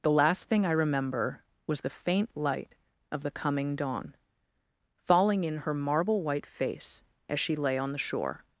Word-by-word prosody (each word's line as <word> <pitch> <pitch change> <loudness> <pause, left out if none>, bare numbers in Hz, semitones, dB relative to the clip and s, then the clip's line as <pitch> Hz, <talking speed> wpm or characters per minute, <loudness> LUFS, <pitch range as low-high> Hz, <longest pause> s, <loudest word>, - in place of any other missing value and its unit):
The 155 - +4
last 150 +4 +4
thing 210 -3 +4
I 170 - +2
remember 140 -5 +1 0.2
was 150 -3 -1
the 130 - -2
faint 190 - 0
light 145 -2 -2 0.4
of 150 - -4
the 145 - -2
coming 145 -1 -1
dawn, 135 -4 -4 0.8
falling 190 - +5
in 155 -2 -2
her 150 0 -2
marble 160 +8 +2
white 145 -1 -1
face - - -5 0.3
as 145 - 0
she 160 - +2
lay 140 -3 +1
on 135 +1 -2
the 145 - -5
shore. - - -2
150 Hz, 175 wpm, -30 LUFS, 140-165 Hz, 0.8 s, falling